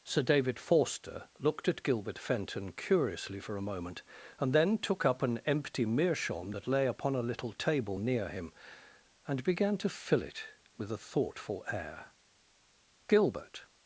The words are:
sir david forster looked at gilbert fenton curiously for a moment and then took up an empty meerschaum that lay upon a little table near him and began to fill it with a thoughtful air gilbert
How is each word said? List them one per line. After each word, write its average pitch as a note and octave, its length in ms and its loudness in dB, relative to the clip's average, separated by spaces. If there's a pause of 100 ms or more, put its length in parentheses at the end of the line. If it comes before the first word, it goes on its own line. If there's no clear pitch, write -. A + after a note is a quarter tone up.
sir - 200 0
david B2+ 340 4
forster - 720 2 (100)
looked - 280 0
at - 160 0
gilbert G#2+ 340 0
fenton G2 540 -2
curiously G2+ 680 0
for G#2 160 -6
a G2+ 120 -4
moment F2+ 340 -6 (380)
and C3 140 2
then F3 260 4
took - 260 -2
up C3 160 2
an A#2+ 240 0
empty C#3+ 400 0
meerschaum A2 680 0
that G#2+ 200 -6
lay C3+ 180 2
upon C3+ 280 0
a B2 80 0
little A#2 300 -4
table A2 460 0
near G#2+ 320 0
him E2+ 240 -8 (760)
and C3+ 160 -2
began G3+ 360 2
to G3+ 100 0
fill - 320 2
it - 220 -10 (340)
with G#2 140 -6
a G#2+ 80 -4
thoughtful - 720 -2
air D#2+ 400 -8 (960)
gilbert C#3+ 580 4 (200)